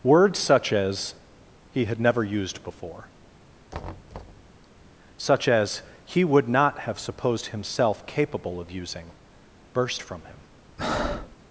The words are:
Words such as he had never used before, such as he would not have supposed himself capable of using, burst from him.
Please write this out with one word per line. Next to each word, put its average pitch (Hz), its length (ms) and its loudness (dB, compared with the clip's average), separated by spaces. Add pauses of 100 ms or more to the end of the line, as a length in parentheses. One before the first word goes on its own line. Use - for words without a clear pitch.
Words 170 360 6
such - 340 4
as 98 400 0 (560)
he 123 160 0
had 110 140 -4
never 117 240 2
used 101 400 -4
before, 87 460 -14 (2000)
such - 320 2
as 107 340 2 (220)
he 180 200 2
would 139 240 4
not 135 320 2
have 113 180 -8
supposed - 480 -4
himself 107 600 -2
capable 95 520 -4
of 87 120 -12
using, 87 420 -12 (600)
burst 123 300 -2
from 85 240 -14
him. - 160 -20 (1120)